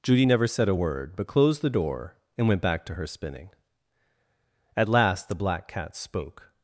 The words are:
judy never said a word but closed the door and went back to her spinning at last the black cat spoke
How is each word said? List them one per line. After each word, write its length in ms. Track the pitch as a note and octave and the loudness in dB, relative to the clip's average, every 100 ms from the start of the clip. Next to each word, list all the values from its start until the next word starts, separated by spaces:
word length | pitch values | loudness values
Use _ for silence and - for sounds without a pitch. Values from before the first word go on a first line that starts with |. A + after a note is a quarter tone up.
judy 220 | - B2+ | 4 4
never 240 | C3 B2 A#2 | 6 4 2
said 220 | - G#2 | 2 0
a 60 | |
word 440 | F#2 F2 C2+ C#2 F2+ | 2 0 -4 -8 -8
but 100 | - | -2
closed 360 | C#3 D3 D3+ | 2 2 2
the 80 | D3+ | -2
door 460 | A#2+ D#2 B1+ C2+ _ _ - | 0 -2 -4 -10 _ _ -2
and 100 | A2+ | 2
went 140 | G2 | 2
back 240 | F2+ E2 | 0 -2
to 100 | - | -6
her 140 | F2+ D#2 | -10 -10
spinning 440 | - D#2+ C2+ F#2 _ _ _ _ _ _ _ _ _ _ _ _ - | -8 -10 -10 -18 _ _ _ _ _ _ _ _ _ _ _ _ -2
at 120 | A2 | 2
last 400 | A#2+ G#2+ F2+ - | 4 4 0 -6
the 80 | F2 | -4
black 320 | G2 E2+ - | -2 -4 -8
cat 260 | F#2+ D#2 | -10 -10
spoke 560 | - - F#2+ C#2 - - _ | -12 -8 -8 -8 -16 -20 _